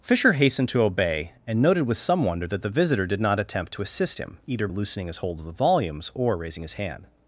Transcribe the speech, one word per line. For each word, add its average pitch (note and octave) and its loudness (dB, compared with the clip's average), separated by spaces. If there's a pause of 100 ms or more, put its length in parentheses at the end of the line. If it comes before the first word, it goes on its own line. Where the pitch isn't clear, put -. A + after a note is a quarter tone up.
Fisher A#3+ 4
hastened C3+ 4
to B2 2
obey F2 2 (140)
and A2+ 0
noted E3+ 4
with A#2+ 0
some F3+ 2
wonder F2 0
that F2+ -4
the G#2+ -2
visitor B2+ 2
did G2 -2
not G2+ 2
attempt F#2+ -4
to - -8
assist - 0
him - -10
either G#2+ -2
loosening F#2+ -4
his E2 -8
hold F2 -4
of D#2+ -12
the E2 -10
volumes G2 0
or A#2+ 0
raising E2 -8
his D#2+ -8
hand. F2+ -8 (240)